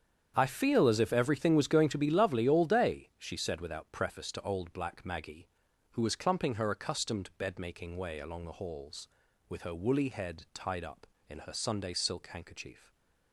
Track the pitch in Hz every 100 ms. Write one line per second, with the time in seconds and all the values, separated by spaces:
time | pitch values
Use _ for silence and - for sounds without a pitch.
0 | _ _ _ - 135 - 269 277 135 107
1 | 110 120 123 147 170 156 131 156 156 147
2 | 147 170 220 123 120 160 160 226 175 87
3 | - _ - - - 82 85 78 - -
4 | 92 - - - 101 95 85 92 85 -
5 | 90 85 76 78 - _ _ _ _ -
6 | 113 - - 185 156 110 107 98 - 151
7 | - 110 92 _ 95 92 87 - 87 87
8 | 87 78 76 85 85 - 92 76 71 -
9 | - _ _ _ _ 87 92 85 104 139
10 | 135 104 90 82 - - 95 90 80 65
11 | - _ _ 76 - - - 104 92 90
12 | - 87 - 87 - - - - - _
13 | _ _ _